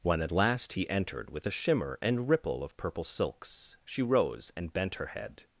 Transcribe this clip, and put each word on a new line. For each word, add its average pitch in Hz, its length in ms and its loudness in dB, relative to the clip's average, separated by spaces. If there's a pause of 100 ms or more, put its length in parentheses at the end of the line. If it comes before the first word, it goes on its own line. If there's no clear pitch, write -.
When 82 180 4
at 80 100 0
last 107 420 2
he 92 160 -2
entered 90 400 -2
with - 160 -6
a 104 60 0
shimmer 101 500 0
and 123 260 0
ripple 78 360 2
of 71 120 -8
purple 85 280 -4
silks, - 840 -4
she - 160 -4
rose 98 540 2
and 85 180 -6
bent 95 220 0
her - 120 -4
head. - 360 -8 (160)